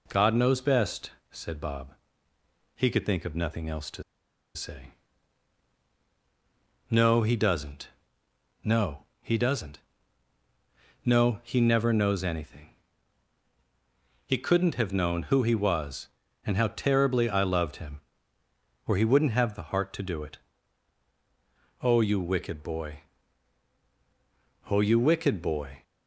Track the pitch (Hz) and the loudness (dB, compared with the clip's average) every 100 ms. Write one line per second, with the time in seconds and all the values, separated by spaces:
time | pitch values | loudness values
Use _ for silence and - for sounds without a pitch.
0 | _ 98 107 113 123 131 - 127 101 - | _ 2 4 4 2 2 2 2 0 -4
1 | - - _ - - 80 80 69 69 - | -14 -20 _ -12 -10 -6 -6 -8 -12 -20
2 | _ _ _ _ _ _ _ _ 127 110 | _ _ _ _ _ _ _ _ 0 0
3 | 92 92 87 80 80 85 80 78 - - | 0 -2 -2 -4 -4 -4 -6 -6 -8 -12
4 | - _ _ _ _ - - 71 69 _ | -16 _ _ _ _ -14 -12 -14 -18 _
5 | _ _ _ _ _ _ _ _ _ _ | _ _ _ _ _ _ _ _ _ _
6 | _ _ _ _ _ _ _ _ _ 113 | _ _ _ _ _ _ _ _ _ 4
7 | 117 117 110 117 104 82 71 73 - _ | 6 4 2 2 2 2 -4 -14 -20 _
8 | _ _ _ _ _ _ 107 113 92 73 | _ _ _ _ _ _ 0 0 0 -6
9 | _ _ - 113 120 139 76 71 _ _ | _ _ -4 0 0 -2 -8 -16 _ _
10 | _ _ _ _ _ _ _ _ _ _ | _ _ _ _ _ _ _ _ _ _
11 | 123 120 120 107 - 127 117 117 117 113 | 2 2 2 -2 -4 2 4 2 2 2
12 | 101 98 90 82 - 73 76 _ _ _ | 2 0 -2 -4 -8 -18 -20 _ _ _
13 | _ _ _ _ _ _ _ _ _ _ | _ _ _ _ _ _ _ _ _ _
14 | _ _ _ 131 - 175 175 123 104 95 | _ _ _ -4 2 2 2 0 -2 0
15 | 87 85 80 135 117 110 101 82 71 69 | 0 0 0 2 2 2 2 0 -4 -10
16 | - _ _ _ - 98 110 - 139 135 | -16 _ _ _ -4 0 -2 0 0 2
17 | 139 120 120 98 95 90 82 - 78 71 | 2 0 0 0 0 0 -2 -6 -12 -12
18 | _ _ _ _ _ _ _ _ - 98 | _ _ _ _ _ _ _ _ -2 0
19 | 110 139 147 113 120 104 82 98 95 - | 4 2 2 0 -2 -4 -4 -4 -4 -8
20 | 92 80 76 - _ _ _ _ _ _ | -6 -6 -8 -14 _ _ _ _ _ _
21 | _ _ _ _ _ _ _ _ 127 120 | _ _ _ _ _ _ _ _ 2 2
22 | 107 101 87 90 - 76 76 80 76 76 | 2 0 0 -2 -2 -8 -6 -6 -6 -12
23 | _ _ _ _ _ _ _ _ _ _ | _ _ _ _ _ _ _ _ _ _
24 | _ _ _ _ _ _ - 101 104 117 | _ _ _ _ _ _ -2 0 4 4
25 | 131 165 147 98 85 76 69 69 _ _ | 2 2 0 -2 -4 -4 -6 -14 _ _